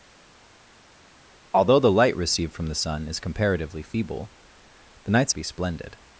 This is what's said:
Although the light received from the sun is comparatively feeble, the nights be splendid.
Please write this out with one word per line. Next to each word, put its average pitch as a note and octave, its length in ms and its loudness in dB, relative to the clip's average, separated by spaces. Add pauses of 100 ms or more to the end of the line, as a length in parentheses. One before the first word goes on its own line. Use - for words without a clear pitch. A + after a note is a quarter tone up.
(1500)
Although G2 280 6
the B2+ 120 6
light A2+ 240 4
received E2+ 380 -2
from E2 140 -6
the D#2 80 -6
sun D#2 320 -6
is D#2+ 120 -8
comparatively E2+ 640 -2
feeble, - 500 -6 (720)
the G2+ 60 -2
nights A#2+ 240 2
be - 100 -6
splendid. - 540 -8 (220)